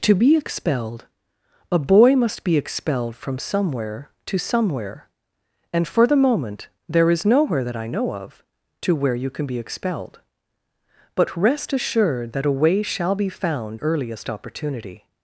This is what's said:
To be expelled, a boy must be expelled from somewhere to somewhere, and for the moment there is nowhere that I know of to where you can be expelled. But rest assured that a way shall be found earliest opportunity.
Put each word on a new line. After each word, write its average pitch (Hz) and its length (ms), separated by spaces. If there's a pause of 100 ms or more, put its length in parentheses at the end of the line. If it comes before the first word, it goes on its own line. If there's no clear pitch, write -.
To 208 140
be 247 200
expelled, 120 680 (640)
a 175 60
boy 196 380
must 240 280
be 170 140
expelled 123 580
from 131 220
somewhere 131 720 (160)
to 190 140
somewhere, 147 680 (640)
and 170 160
for 233 200
the 285 80
moment 196 540 (200)
there 165 220
is 170 120
nowhere 220 400
that 120 120
I 113 100
know 143 300
of - 280 (380)
to 170 140
where 139 180
you 127 160
can 147 160
be 127 140
expelled. 117 600 (960)
But - 240
rest 240 340
assured 151 600
that 139 140
a 143 40
way 160 300
shall 185 320
be 196 160
found 117 520
earliest 139 480
opportunity. 110 760 (160)